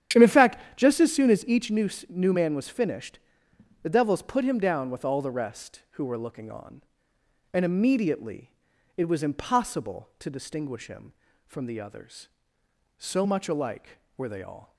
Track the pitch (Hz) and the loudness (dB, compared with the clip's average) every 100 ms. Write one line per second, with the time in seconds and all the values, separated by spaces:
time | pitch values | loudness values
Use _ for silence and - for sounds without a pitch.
0 | _ 233 233 294 247 - - - 262 285 | _ 8 10 10 6 4 -20 4 4 6
1 | 330 - 262 202 - 233 - 214 202 - | 4 4 4 4 2 -2 0 -2 -2 -4
2 | - 175 185 180 160 143 - - 214 113 | -10 -2 2 2 0 -2 -6 -4 -2 -4
3 | - - _ _ _ _ _ _ 170 214 | -12 -20 _ _ _ _ _ _ 0 2
4 | 226 180 - 262 262 247 190 156 131 127 | 2 0 -2 -2 0 0 0 0 -4 -4
5 | 139 139 135 123 107 - - - _ - | -2 -2 -2 -4 -6 -8 -20 -20 _ -8
6 | 135 117 117 - 107 - - 135 _ _ | -6 -6 -8 -12 -14 -16 -16 -20 _ _
7 | _ _ _ _ _ 185 180 180 240 262 | _ _ _ _ _ -2 0 2 2 2
8 | 185 135 110 98 120 _ _ _ _ - | 0 -2 -6 -14 -18 _ _ _ _ -4
9 | 170 165 151 139 - 247 220 160 107 92 | -2 0 -2 -4 0 0 0 -8 -8 -12
10 | - _ - 135 - 156 147 117 - 104 | -16 _ -10 -10 -10 -8 -6 -8 -10 -16
11 | 110 _ _ _ _ 151 123 110 101 104 | -16 _ _ _ _ -10 -8 -8 -10 -14
12 | - - - _ _ _ _ _ _ _ | -18 -20 -20 _ _ _ _ _ _ _
13 | - 185 196 196 190 147 127 - - - | -6 -2 -2 -2 -2 -4 -4 -8 -16 -20
14 | _ - 127 101 92 95 104 | _ -10 -8 -8 -12 -16 -20